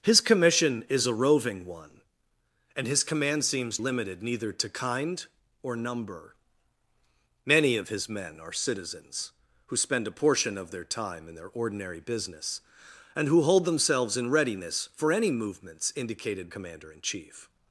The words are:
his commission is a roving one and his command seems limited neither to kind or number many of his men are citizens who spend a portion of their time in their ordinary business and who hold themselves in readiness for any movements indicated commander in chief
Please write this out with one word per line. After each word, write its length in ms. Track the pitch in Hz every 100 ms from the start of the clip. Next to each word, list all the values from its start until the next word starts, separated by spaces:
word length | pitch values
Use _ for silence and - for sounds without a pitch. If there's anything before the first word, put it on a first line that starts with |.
his 160 | - 220
commission 640 | - 208 170 165 160 117 -
is 160 | 135
a 80 | 123
roving 500 | 110 135 147 117 95
one 380 | 90 82 76 - _ _ _ _ _ _ _
and 120 | - 120
his 160 | 143
command 420 | - 156 143 151
seems 320 | - 135 120 107
limited 420 | 127 123 98 90
neither 320 | 113 120 110
to 160 | 92 107
kind 560 | - 127 123 151 180 - _ _ _
or 120 | 127
number 600 | 117 120 120 104 85 80 _ _ _ _ _ _ _ _ _ _ _
many 320 | - 156 143 113
of 120 | 90
his 180 | 104 -
men 320 | 104 87 78
are 140 | 80
citizens 760 | - - 101 85 82 71 - - _ _ _ _
who 100 | 120
spend 300 | - 127 104
a 40 |
portion 480 | - 147 135 117 98
of 100 | 85
their 140 | 90
time 440 | 82 - 104 85 80
in 60 |
their 160 | 82 92
ordinary 500 | 117 117 101 92 82
business 600 | 78 117 98 80 - - _ - - - -
and 120 | 151 151
who 140 | 165
hold 240 | 151 190
themselves 500 | 175 160 - 135 120
in 140 | 117 120
readiness 600 | 151 131 98 87 - -
for 160 | - 156
any 200 | 190 220
movements 600 | 123 104 90 90 78 -
indicated 560 | - 120 107 - 95 90
commander 440 | 104 90 80 78
in 100 | 78
chief 480 | - 98 76 - - _ _